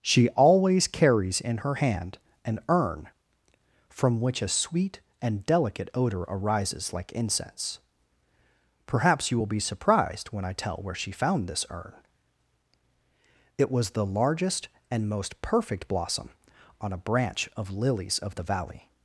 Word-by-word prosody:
She 120 -1 +6
always 185 +7 +7
carries 110 - +4
in 120 -1 -4
her 140 +4 -2
hand 105 -10 -2 0.3
an 110 -2 -3
urn, 95 - +1 0.8
from 120 -4 +1
which 125 +1 -1
a - - -2
sweet 180 +3 0 0.2
and 110 -5 -3
delicate 165 -10 +1
odor 120 -8 0
arises 100 +2 -2
like 90 +1 -8
incense. 115 -3 -2 1.1
Perhaps - - +3
you 120 - +2
will 110 - 0
be 105 +1 -3
surprised - - +2
when 100 -3 -7
I 90 - -5
tell 95 0 -5
where 95 0 -9
she 95 +2 -5
found 95 - 0
this - - -2
urn. - - -12 1.6
It 140 -2 +2
was 120 -6 0
the 105 -2 -1
largest 145 - 0 0.2
and 110 -3 -1
most 100 -2 -5
perfect 220 - -1
blossom - - -2 0.5
on 105 -2 -5
a 95 - -6
branch 120 +7 -1
of 105 -3 -7
lilies 115 -2 0
of - - -8
the - - -7
valley. - - -6
110 Hz, 150 wpm, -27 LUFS, 100-135 Hz, 1.6 s, always